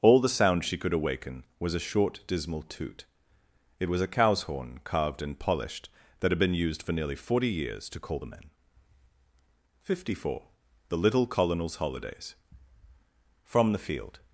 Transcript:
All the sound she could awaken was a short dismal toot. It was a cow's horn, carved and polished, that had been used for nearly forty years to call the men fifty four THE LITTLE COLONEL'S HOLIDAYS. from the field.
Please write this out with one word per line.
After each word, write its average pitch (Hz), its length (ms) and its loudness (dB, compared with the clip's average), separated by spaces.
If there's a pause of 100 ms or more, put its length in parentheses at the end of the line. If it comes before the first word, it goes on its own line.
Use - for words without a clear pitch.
All 120 160 12
the 123 100 2
sound 92 360 2
she 87 140 -6
could 87 140 -2
awaken 67 500 -4 (160)
was 85 160 -2
a 87 40 -2
short - 460 0
dismal 80 380 -4
toot. - 420 -12 (760)
It 92 80 -2
was 90 140 0
a 95 60 0
cow's 110 360 2
horn, 65 400 -8
carved 76 380 -2
and 73 160 -6
polished, - 520 -4 (320)
that 90 100 2
had 85 80 0
been 90 160 2
used 82 260 -2
for - 100 -6
nearly 78 240 -2
forty 123 340 -2
years 65 400 -6
to - 100 -12
call 76 200 -8
the 69 80 -8
men - 260 -16 (1300)
fifty 175 340 -4
four 65 280 -4 (440)
THE 85 100 -2
LITTLE 113 300 4
COLONEL'S 85 500 0
HOLIDAYS. - 580 -8 (1080)
from 113 300 4
the 98 40 0
field. 64 420 -8 (140)